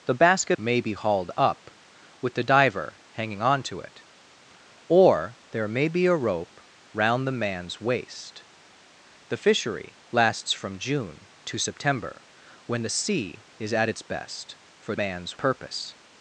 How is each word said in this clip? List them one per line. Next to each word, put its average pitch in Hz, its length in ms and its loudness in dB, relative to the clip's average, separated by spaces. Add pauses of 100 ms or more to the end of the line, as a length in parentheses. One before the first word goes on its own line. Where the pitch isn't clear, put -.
The 131 100 0
basket 175 420 4
may 120 240 0
be 110 120 -4
hauled 95 440 0
up - 340 0 (520)
with 127 120 -4
the 123 100 -2
diver 123 560 2 (100)
hanging 110 320 -6
on 135 220 2
to 87 160 -10
it - 220 -18 (880)
or 120 480 6 (140)
there 110 160 -4
may 131 220 0
be 180 180 2
a 175 100 4
rope 101 440 -4 (320)
round 117 340 0
the 131 120 -4
man's 92 420 -6
waist. - 640 -6 (840)
The 120 80 -4
fishery - 600 0 (160)
lasts 117 400 2
from 98 260 -8
June 110 480 -6 (180)
to - 140 -8
September 110 680 -4 (420)
when 117 160 -2
the 107 60 -4
sea 127 540 -4 (160)
is 110 140 -6
at 110 160 2
its - 140 -6
best - 540 -10 (220)
for 110 180 -6
man's 90 420 -6
purpose. - 640 -4 (260)